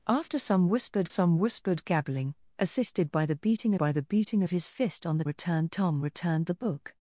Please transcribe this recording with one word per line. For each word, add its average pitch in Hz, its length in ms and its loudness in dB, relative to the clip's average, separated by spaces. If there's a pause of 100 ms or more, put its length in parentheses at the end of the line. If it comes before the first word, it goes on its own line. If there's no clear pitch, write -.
After 285 320 0
some 185 300 4
whispered 202 440 0
some 170 320 2
whispered 190 460 -2
gabbling, 139 500 -2 (240)
assisted 190 520 0
by 156 140 2
the 151 100 -2
beating 214 420 0
by 151 140 2
the 143 100 0
beating 208 420 0
of 170 80 -2
his 175 160 -2
fist - 400 -4
on 156 100 0
the 160 80 0
returned, 160 460 -2
Tom 165 300 0
returned 160 460 -2
the 180 60 -2
book. 175 420 -6 (180)